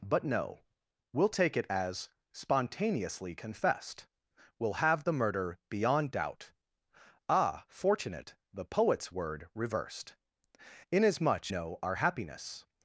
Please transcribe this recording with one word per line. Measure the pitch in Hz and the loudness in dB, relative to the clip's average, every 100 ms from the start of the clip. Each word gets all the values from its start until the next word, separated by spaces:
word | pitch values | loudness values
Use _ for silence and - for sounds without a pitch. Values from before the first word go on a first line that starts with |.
But | 101 151 | 2 0
no, | 156 113 - - _ _ _ _ _ | 2 0 -2 -8 _ _ _ _ _
we'll | 127 208 | 2 2
take | - 170 | 4 2
it | 127 - | 2 0
as | 95 92 92 - _ _ | 0 0 -4 -12 _ _
spontaneously | - - 135 123 - 220 156 87 - 92 | -18 0 2 2 -2 0 0 -2 -6 -8
Confessed: | 85 110 107 180 - - - - _ _ _ - _ | -8 -10 0 0 0 -6 -16 -20 _ _ _ -20 _
we'll | 113 | -2
have | 98 160 160 | 2 2 4
the | 160 | 2
murder | 151 110 98 90 87 _ | 2 2 0 -4 -6 _
beyond | 104 113 147 147 | 0 2 2 2
doubt. | 101 78 - - _ _ _ _ _ - _ - | -2 -4 -6 -18 _ _ _ _ _ -20 _ 2
Ah, | 175 123 78 - | 4 4 -2 -16
fortunate | - 190 208 - 80 - - _ | 0 2 2 0 -8 -12 -20 _
(the | 95 | -10
poet's | 90 - 226 131 - | -2 2 4 2 -2
word | 90 82 76 - | -4 -4 -6 -10
reversed) | 110 117 107 57 - - _ _ _ _ _ - - - | -6 -2 -2 -4 -12 -16 _ _ _ _ _ -20 -20 0
Inasmuch | 185 214 170 156 95 - | 4 4 4 2 2 0
know | 92 82 85 | -4 -4 -4
our | 90 | -4
happiness! | 98 147 - 90 - - - _ _ | 0 0 0 -8 -10 -14 -14 _ _